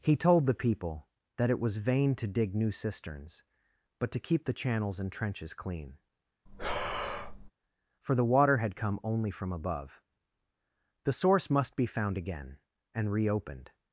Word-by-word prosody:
He 155 - +5
told 170 -3 +6
the 130 - +4
people 90 -9 -2 0.3
that 120 +1 +3
it 125 - +2
was 115 -3 -1
vain 130 +5 +3
to 115 - -4
dig 105 0 -1
new 110 0 +1
cisterns 85 -7 -7 0.6
but - - -1
to - - -1
keep 165 -2 0
the 130 - 0
channels 110 -7 -2
and 95 -1 -4
trenches 100 -7 -5
clean; 75 -7 -9 2.0
for 135 - 0
the 125 -1 +4
water 140 +3 +7
had 110 -5 -2
come 100 -2 -2
only 110 -1 -1
from 95 -1 -6
above. 80 -5 -6 1.0
The 140 - +1
Source 185 +6 +5
must 140 -3 +2
be 125 - +2
found 105 -4 -2
again 70 -8 -8 0.4
and 110 -2 -1
reopened. 105 - -1
110 Hz, 155 wpm, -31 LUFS, 95-125 Hz, 2.0 s, water